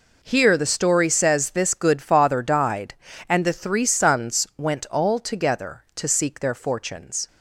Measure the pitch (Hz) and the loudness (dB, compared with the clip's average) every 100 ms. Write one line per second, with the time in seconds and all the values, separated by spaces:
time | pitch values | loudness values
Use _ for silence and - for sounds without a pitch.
0 | _ _ - 254 247 165 147 - 180 175 | _ _ -2 2 4 4 0 0 2 2
1 | 165 - 165 151 - 180 180 - 165 143 | 2 2 2 2 0 -2 -2 0 0 0
2 | - 156 143 131 120 151 131 104 98 - | 2 4 4 0 0 0 0 -4 -10 -16
3 | - - - 180 175 170 190 208 240 - | -20 -20 -2 0 0 -4 -4 -2 0 2
4 | 175 131 117 - - - 151 147 - 143 | 2 2 -2 -4 -6 -6 -6 -4 -4 -2
5 | 180 226 - 202 156 120 95 - _ - | -2 -2 -6 -2 -2 -2 -6 -14 _ -10
6 | 151 - 143 - 135 120 143 117 - 82 | -2 -2 -2 -4 -6 -4 -4 -6 -6 -14
7 | 123 - - _ | -10 -10 -10 _